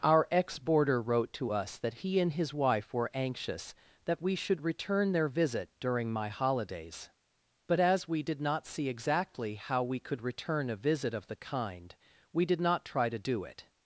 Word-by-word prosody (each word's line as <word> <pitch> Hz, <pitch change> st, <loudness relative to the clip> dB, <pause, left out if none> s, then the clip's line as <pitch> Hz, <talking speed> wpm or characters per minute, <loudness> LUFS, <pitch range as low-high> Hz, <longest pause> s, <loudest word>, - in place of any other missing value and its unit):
Our 160 Hz, 0 st, +7 dB
ex 180 Hz, -1 st, +3 dB
boarder 145 Hz, -4 st, +4 dB
wrote 120 Hz, 0 st, +1 dB
to 125 Hz, -5 st, -3 dB
us 105 Hz, -2 st, -2 dB
that 115 Hz, -1 st, -3 dB
he 190 Hz, +6 st, +1 dB
and 175 Hz, -2 st, +3 dB
his 155 Hz, -2 st, -1 dB
wife 130 Hz, -8 st, +2 dB
were 120 Hz, -1 st, 0 dB
anxious 130 Hz, -2 st, -4 dB, 0.3 s
that 170 Hz, -1 st, 0 dB
we 190 Hz, +2 st, +1 dB
should 185 Hz, -2 st, 0 dB
return 195 Hz, +5 st, +1 dB
their 165 Hz, -4 st, +3 dB
visit 150 Hz, -3 st, 0 dB
during 120 Hz, -3 st, 0 dB
my 110 Hz, -1 st, -2 dB
holidays; 110 Hz, -9 st, -2 dB, 0.6 s
but 170 Hz, +1 st, +3 dB
as 180 Hz, 0 st, +5 dB
we 160 Hz, -2 st, -1 dB
did 155 Hz, -2 st, -3 dB
not 150 Hz, +2 st, 0 dB
see 145 Hz, -4 st, -3 dB
exactly 125 Hz, -, -1 dB
how 125 Hz, +4 st, 0 dB
we 125 Hz, +1 st, -2 dB
could 120 Hz, -, -5 dB
return 125 Hz, +4 st, -2 dB
a 115 Hz, -, -2 dB
visit 135 Hz, +2 st, 0 dB
of 105 Hz, -5 st, -5 dB
the 110 Hz, -, -7 dB
kind, 90 Hz, -9 st, -6 dB, 0.4 s
we 170 Hz, +2 st, +4 dB
did 180 Hz, -1 st, +2 dB
not 175 Hz, 0 st, +3 dB
try 120 Hz, -, +1 dB
to 115 Hz, -1 st, -5 dB
do 100 Hz, -, -1 dB
it. -, -, -14 dB
135 Hz, 195 wpm, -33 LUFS, 115-165 Hz, 0.6 s, Our